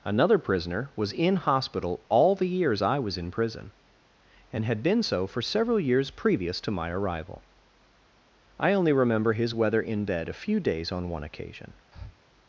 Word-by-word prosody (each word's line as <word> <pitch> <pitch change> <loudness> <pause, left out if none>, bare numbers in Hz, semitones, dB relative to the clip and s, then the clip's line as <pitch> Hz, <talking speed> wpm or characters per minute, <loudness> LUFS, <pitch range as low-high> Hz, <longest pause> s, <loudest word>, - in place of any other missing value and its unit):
Another - - +4
prisoner 95 - -3
was 105 -2 -3
in 180 +3 +2
hospital 135 - -1
all 190 +3 +6
the 185 -1 0
years 180 - 0
I 100 +9 +2
was 100 -10 -3
in 85 0 -7
prison, 115 +4 -4 0.8
and 110 0 -3
had 115 -2 -2
been 215 - +3
so 95 - -1
for 120 +4 -5
several 225 - +1
years 135 -3 +2
previous 150 - -1
to - - -4
my 85 -4 -4
arrival. 90 -3 -5 1.1
I 185 +6 +3
only 175 -6 +4
remember 115 -4 +3
his 115 +1 -1
weather 110 -1 +2
in 105 -2 -4
bed 85 -3 -3
a - - -7
few 215 0 -2
days 85 - -2
on 90 -1 -5
one 80 -3 -7
occasion. 75 - -14
115 Hz, 175 wpm, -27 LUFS, -, 1.1 s, all